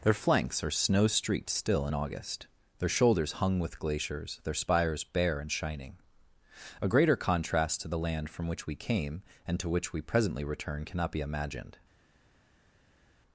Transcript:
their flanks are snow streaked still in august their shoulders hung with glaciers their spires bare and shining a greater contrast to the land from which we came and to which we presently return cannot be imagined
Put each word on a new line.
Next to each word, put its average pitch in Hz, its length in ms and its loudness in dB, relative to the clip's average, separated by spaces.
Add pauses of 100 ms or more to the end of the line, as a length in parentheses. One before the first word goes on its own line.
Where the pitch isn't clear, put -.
their 107 140 6
flanks 95 480 2
are 78 80 -2
snow 98 340 4
streaked - 460 0
still 76 360 0
in 76 80 -2
august - 540 -6 (300)
their 90 100 0
shoulders 92 460 4
hung 92 260 2
with 82 200 -4
glaciers 76 640 -4
their 78 100 -2
spires 85 500 0
bare 85 360 0
and 71 120 -8
shining 73 460 -6 (840)
a 104 60 0
greater 139 300 6
contrast 82 640 0
to 82 80 -8
the 82 80 -2
land 82 320 -2
from 85 180 -6
which 82 180 -4
we 76 100 -4
came 85 480 -4 (220)
and 87 140 -2
to 87 80 -4
which 85 240 0
we 82 80 -2
presently 82 460 0
return 76 400 -6
cannot 85 260 -4
be 78 80 -2
imagined 73 600 -6 (1600)